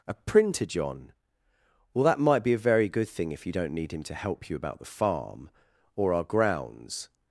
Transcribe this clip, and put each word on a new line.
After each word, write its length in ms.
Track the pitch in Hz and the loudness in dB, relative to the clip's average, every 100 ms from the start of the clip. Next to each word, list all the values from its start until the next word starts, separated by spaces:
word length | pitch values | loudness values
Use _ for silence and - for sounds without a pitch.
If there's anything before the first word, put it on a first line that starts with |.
| - | -10
"A 60 | |
printer, 520 | - - 214 214 - | -10 4 6 6 0
John? 480 | 110 87 71 67 62 _ _ _ _ _ _ _ _ | -2 -2 -4 -6 -14 _ _ _ _ _ _ _ _
Well, 100 | 123 | 2
that 160 | 147 143 | 2 4
might 240 | 147 139 | 4 4
be 100 | 120 | 2
a 40 | 117 | 2
very 320 | 117 113 104 | 4 4 4
good 180 | 113 110 | 0 -4
thing 240 | - 82 | -4 -4
if 140 | 73 | -4
you 60 | 87 | -4
don't 220 | 92 82 | -4 -2
need 200 | 82 80 | -4 -4
him 100 | 80 | -8
to 100 | 76 | -8
help 360 | 78 104 87 - | -6 -6 -6 -6
you 60 | |
about 240 | 78 76 - | -6 -6 -8
the 60 | |
farm, 640 | - - 107 80 52 53 - _ _ _ _ | -14 -2 0 0 -6 -14 -18 _ _ _ _
or 180 | - 98 | 0 2
our 100 | 87 | 2
grounds. 840 | 85 107 107 80 60 57 58 - - _ _ | 2 2 2 2 -6 -14 -14 -12 -14 _ _